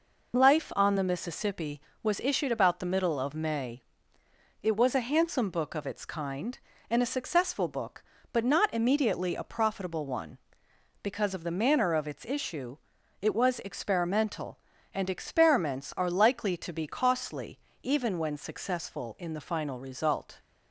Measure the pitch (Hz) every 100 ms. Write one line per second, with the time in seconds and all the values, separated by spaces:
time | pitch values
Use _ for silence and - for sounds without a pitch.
0 | _ _ _ 247 262 311 - - 202 196
1 | 185 180 - - 208 196 151 147 _ _
2 | 214 202 269 269 277 220 185 - 180 185
3 | 185 147 139 151 156 151 127 120 _ _
4 | _ _ _ _ _ _ 220 208 247 262
5 | 233 302 330 - 208 170 151 160 143 -
6 | - 170 143 135 208 - _ _ _ 240
7 | 240 254 - 339 359 - 170 135 117 -
8 | _ _ _ 233 233 302 415 226 233 277
9 | 254 170 180 - - - 220 - 180 160
10 | 139 120 80 - _ _ _ _ _ _
11 | 208 208 208 180 165 175 240 294 185 160
12 | 147 143 - 277 - 151 123 135 _ _
13 | _ _ 208 196 254 247 196 - - 185
14 | 175 208 214 - 120 - _ _ _ -
15 | 190 185 - - 330 262 156 131 - -
16 | 180 175 220 262 208 180 - 160 156 -
17 | 254 254 - 143 104 - _ _ 240 285
18 | 240 175 156 147 - - - 175 - 151
19 | 120 - 170 156 - 165 147 127 135 127
20 | 156 139 - - _ _ _